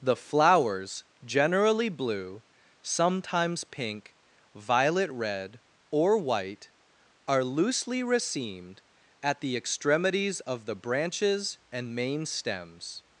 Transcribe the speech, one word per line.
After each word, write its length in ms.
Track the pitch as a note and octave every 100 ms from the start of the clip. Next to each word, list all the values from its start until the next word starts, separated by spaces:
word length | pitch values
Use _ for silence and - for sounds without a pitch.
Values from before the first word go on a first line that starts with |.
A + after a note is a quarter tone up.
The 140 | C3
flowers, 880 | A#2 - D3 D#3+ F3+ A#2+ F#2+ G2 - - _
generally 640 | A#2+ B2 D3+ F#3 G#3+ A3 A#3
blue, 520 | C#3+ B2+ G2+ F#2 G2+ _ _ _ _
sometimes 800 | - - E3+ F#3 - F3 E3+ E3+
pink, 520 | - - A2+ G#2+ - _ _ _ _
violet 560 | G#2 G#2 B2 C#3+ F3+ F#3
red, 480 | B2+ G#2+ G2 F#2+ A2+ _ _ _
or 260 | D3+ F3 A3
white, 540 | C#3+ A2 F#2+ G#2 - _ _ _ _ _ -
are 160 | C3+
loosely 580 | B2+ C#3 G#3 - - B3+
racemed 760 | B3 A#3+ - D3 A2+ F#2 F2+ F#2+ _ _ _ _
at 200 | C#3+ C#3+
the 140 | C#3
extremities 840 | A#2+ - - C#3+ D#3 F#3 G3 G3 F#3
of 240 | - B2
the 100 | G#2+
branches 840 | G2+ A#2+ C3 E3+ - G3+ G3+ G3+ - _
and 240 | B2 B2
main 300 | A#2+ B2+ D3
stems. 760 | D#3 - A#2 F#2+ F2 E2+ - - _ _